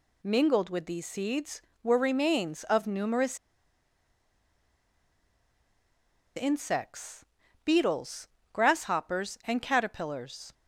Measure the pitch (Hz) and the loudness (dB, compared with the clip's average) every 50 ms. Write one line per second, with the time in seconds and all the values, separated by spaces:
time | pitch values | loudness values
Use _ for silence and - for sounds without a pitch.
0 | _ _ _ _ - 196 214 240 294 320 269 208 180 180 180 180 160 - 175 170 | _ _ _ _ -4 0 2 4 6 6 6 4 2 2 -4 -6 -4 -4 -6 -6
1 | 165 - - 196 196 214 247 294 294 - - - _ _ _ _ - 226 240 247 | -8 -8 -6 -4 -2 -2 -2 -4 -4 -6 -16 -16 _ _ _ _ 2 2 4 4
2 | 262 262 262 262 285 320 330 254 180 160 156 - - - 220 220 208 214 202 196 | 4 2 2 2 2 2 2 2 0 -2 -6 -10 0 2 2 2 2 0 -4 -2
3 | 202 220 233 247 262 254 - - _ _ _ _ _ _ _ _ _ _ _ _ | -2 0 0 0 0 0 -2 -10 _ _ _ _ _ _ _ _ _ _ _ _
4 | _ _ _ _ _ _ _ _ _ _ _ _ _ _ _ _ _ _ _ _ | _ _ _ _ _ _ _ _ _ _ _ _ _ _ _ _ _ _ _ _
5 | _ _ _ _ _ _ _ _ _ _ _ _ _ _ _ _ _ _ _ _ | _ _ _ _ _ _ _ _ _ _ _ _ _ _ _ _ _ _ _ _
6 | _ _ _ _ _ _ _ - 233 285 294 285 - - 175 135 110 _ - - | _ _ _ _ _ _ _ -4 0 0 0 0 0 -2 -2 -2 -2 _ -16 -16
7 | - - - - - _ _ _ _ _ _ _ _ 302 320 349 285 196 156 135 | -16 -16 -18 -20 -20 _ _ _ _ _ _ _ _ 2 4 4 4 2 0 0
8 | 123 - - - - _ _ _ _ _ - - 220 262 226 - - - 180 160 | -4 -10 -14 -14 -16 _ _ _ _ _ -2 4 4 4 4 2 0 -2 -2 -2
9 | - - 180 185 196 196 - _ - - 233 254 - - 277 254 220 208 - - | -2 -2 -4 -4 -4 -6 -10 _ -6 -4 -4 -4 -2 0 0 0 0 -2 -6 -6
10 | 170 147 147 131 120 135 - - - - _ _ _ | -6 -6 -6 -8 -10 -12 -14 -16 -18 -18 _ _ _